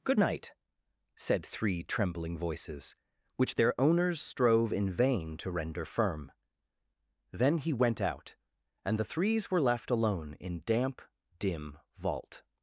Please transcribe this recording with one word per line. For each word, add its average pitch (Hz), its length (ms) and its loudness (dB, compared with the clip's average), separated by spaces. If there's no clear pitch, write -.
"Good 254 140 2
night," 139 360 0
said 95 300 0
three 92 380 -2
trembling 85 540 -2
voices, 78 580 -4
which - 200 0
their - 240 2
owners 170 420 2
strove 113 520 4
in 98 160 2
vain 87 480 0
to 92 140 -6
render 80 360 -4
firm. 78 460 -2
Then 135 280 2
he 143 140 -2
went 117 280 2
out, 76 340 -4
and 101 140 0
the 107 60 0
threes 214 460 -2
were 180 100 2
left 123 300 0
alone 98 440 0
in 87 300 -6
damp, 127 360 0
dim 76 400 -4
vault. 85 500 -6